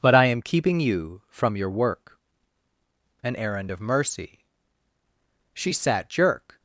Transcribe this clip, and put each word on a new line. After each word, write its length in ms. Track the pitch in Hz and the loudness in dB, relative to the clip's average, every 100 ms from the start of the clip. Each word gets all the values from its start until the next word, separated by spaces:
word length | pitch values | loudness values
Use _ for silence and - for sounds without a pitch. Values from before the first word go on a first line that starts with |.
"But 140 | 131 | 8
I 100 | 127 | 6
am 160 | 127 120 | 6 0
keeping 380 | - 170 175 175 | -2 0 0 0
you 420 | 139 92 80 92 _ | 0 0 -4 -14 _
from 260 | - 117 | -4 -2
your 140 | 101 95 | -2 -4
work." 480 | 98 120 - - _ _ _ _ _ _ _ _ _ _ _ | 0 -2 -2 -14 _ _ _ _ _ _ _ _ _ _ _
"An 140 | 123 | -10
errand 380 | 123 107 101 95 | -6 -6 -6 -8
of 100 | 90 | -8
mercy." 600 | 110 135 143 - 87 _ _ _ _ _ _ _ _ _ _ _ _ | -2 -2 -2 -6 -12 _ _ _ _ _ _ _ _ _ _ _ _
She 180 | - 180 | -8 -6
sat 380 | 156 143 101 - | -2 -2 -2 -4
jerk. 440 | - 180 - _ _ | 0 2 0 _ _